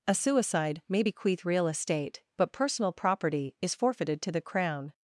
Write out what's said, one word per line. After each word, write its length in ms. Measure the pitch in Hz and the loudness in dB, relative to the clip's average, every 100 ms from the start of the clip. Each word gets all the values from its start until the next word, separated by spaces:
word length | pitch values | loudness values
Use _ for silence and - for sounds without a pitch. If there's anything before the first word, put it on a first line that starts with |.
| - | 0
A 80 | |
suicide 640 | 196 277 269 220 170 151 151 - | 0 2 2 2 0 -2 -4 -2
may 140 | 190 | 0
bequeath 440 | 220 - 202 185 | 0 0 -2 0
real 220 | 175 180 170 | 0 0 0
estate, 560 | 156 - 156 143 - _ - | -2 -2 -2 -2 -10 _ -2
but 160 | 180 | -2
personal 400 | - 277 - 196 | 0 -2 0 -4
property 640 | - 185 190 160 147 135 _ | 0 -2 0 0 -2 -4 _
is 140 | 180 | -6
forfeited 480 | - 247 240 151 156 | 0 -2 2 2 2
to 100 | - | 0
the 120 | 165 | -2
crown. 500 | - 196 175 147 143 _ _ | 0 0 0 -2 -8 _ _